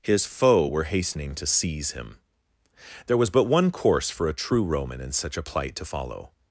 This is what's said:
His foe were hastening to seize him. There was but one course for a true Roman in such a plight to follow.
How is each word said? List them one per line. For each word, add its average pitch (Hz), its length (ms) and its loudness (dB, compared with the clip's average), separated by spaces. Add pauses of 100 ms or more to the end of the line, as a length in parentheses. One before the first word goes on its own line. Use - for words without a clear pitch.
His 104 240 2
foe 110 420 4
were 76 200 -2
hastening 76 500 -4
to - 120 -6
seize 76 440 0
him. 58 280 -14 (880)
There 120 100 4
was 117 140 4
but 127 140 6
one 175 260 4
course 82 400 2
for 82 180 -2
a 76 40 -2
true 117 300 0
Roman 67 380 -4
in 65 120 -8
such - 240 -4
a - 60 -6
plight - 340 -6
to - 80 -10
follow. 64 480 -10 (200)